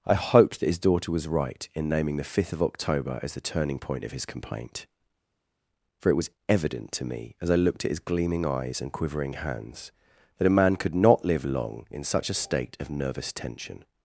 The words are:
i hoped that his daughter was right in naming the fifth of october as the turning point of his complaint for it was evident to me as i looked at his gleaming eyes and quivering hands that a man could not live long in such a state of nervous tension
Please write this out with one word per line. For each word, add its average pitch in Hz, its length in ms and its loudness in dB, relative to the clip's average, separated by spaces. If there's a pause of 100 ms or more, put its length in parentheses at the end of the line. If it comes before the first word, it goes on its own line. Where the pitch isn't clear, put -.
i 95 100 4
hoped - 460 6
that - 40 0
his 85 140 0
daughter 87 320 2
was 80 160 -2
right 78 480 -4
in 78 120 -2
naming 76 300 0
the 71 60 -4
fifth - 300 -2
of 82 100 0
october 67 580 -2
as - 140 -8
the - 60 -10
turning 71 360 -2
point 67 260 -6
of 55 80 -10
his 67 140 -8
complaint - 640 -10 (1120)
for 95 120 2
it 73 60 4
was 80 140 -2 (160)
evident 73 460 0
to - 140 -8
me 57 340 -8
as 85 100 -2
i 85 60 6
looked 87 280 2
at - 60 0
his 78 100 -2
gleaming 85 440 -2
eyes 65 380 -4
and 67 100 -6
quivering 71 420 -4
hands 58 580 -8 (440)
that 95 100 2
a 95 140 8
man 95 160 6
could 80 180 -2
not 101 300 6
live 78 220 0
long 58 440 -4
in 71 140 -10
such - 260 -2
a 95 60 -4
state - 460 -4
of 76 100 -6
nervous 67 400 -4
tension - 540 -10 (200)